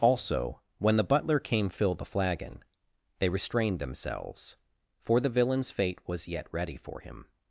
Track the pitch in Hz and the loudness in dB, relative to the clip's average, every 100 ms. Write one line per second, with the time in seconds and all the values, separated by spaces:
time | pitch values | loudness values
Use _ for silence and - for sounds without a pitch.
0 | 117 127 - 69 62 - _ _ 104 110 | 4 4 0 -2 -2 -8 _ _ 4 4
1 | 92 147 160 151 - 113 101 - 98 87 | 4 2 4 -2 2 0 0 2 0 0
2 | - 98 92 87 62 - _ _ _ _ | -4 0 0 -2 -6 -12 _ _ _ _
3 | _ _ 92 92 - 117 110 87 67 64 | _ _ 0 2 0 0 0 -2 -4 -4
4 | - 50 50 - - - _ _ _ _ | -4 -4 -8 -8 -8 -8 _ _ _ _
5 | - 117 127 120 123 131 127 - 92 92 | 0 2 4 2 2 2 -2 0 -2 -2
6 | - 87 - 82 - 82 85 73 - - | -6 -4 -4 -6 -4 -4 -4 -6 -10 -12
7 | - 113 - _ _ | -12 -14 -16 _ _